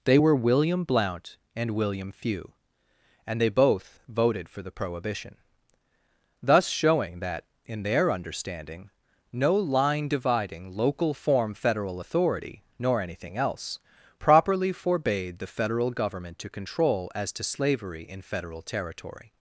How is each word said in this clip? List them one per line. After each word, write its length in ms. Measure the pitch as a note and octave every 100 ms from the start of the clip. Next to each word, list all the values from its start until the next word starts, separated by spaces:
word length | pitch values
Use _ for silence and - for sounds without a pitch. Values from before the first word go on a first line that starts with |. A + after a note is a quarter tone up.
They 140 | - C#3
were 200 | D#3 C#3+
William 500 | A#2 C3 D#3 F3+ F3
Blount 500 | B2 G2 F2 - - _
and 180 | A2+ A#2
William 420 | G#2+ G#2 G2 G2
Few; 400 | - A#2 F#2+ - _ _ _ _ _ _ _ -
and 140 | A2+
they 80 | A2+
both 500 | G#2 C3+ G2 - - -
voted 400 | A2+ A#2 G#2 E2+
for 140 | -
the 100 | F#2
prohibition 640 | - F#2+ F2 G#2 G#2 G#2 - _ _ _ _ _ _ _ _ _ _
thus 280 | B2 D#3+ -
showing 500 | - D#3 D#3+ F#2 F2
that, 240 | F2+ E2 _ _ -
in 180 | A2
their 260 | G2+ B2+ F3
understanding, 800 | F#2+ F2+ - G#2+ E2+ D#2 E2+ G2+ _ _ _ _
no 260 | B2 C#3+ G3
line 500 | F3 C3 C#3 D3+ D3
dividing 640 | C#3+ B2+ A#2+ G2+ E2+ F#2
local 420 | F#2+ B2 - E3
form 400 | C#3+ - C3 A2
Federal 460 | G2+ B2 G#2+ G2 F2+
authority, 680 | F2+ E3 F3+ G2 - - _ _
nor 240 | B2+ A#2
anything 380 | F2 E2+ E2 G#2
else, 400 | C3 - - - _ _ - _
properly 520 | - D#3 F3+ F#3+ F#3
forbade 680 | F3+ F3+ F3 B2 G2+ F#2 F2+
the 80 | F#2+
Federal 420 | - A2 A#2 B2
Government 480 | B2 G#2+ F#2+ F2 E2+
to 140 | G2+
control 600 | - F#2+ - D#3+ G2+ F2+
as 180 | G#2 G2+
to 100 | -
slavery 600 | - - C#3 C3+ G2 D#2+
in 180 | E2 F#2+
Federal 400 | - F#2+ E2+ E2
territory. 720 | - A2 E2+ - - - - _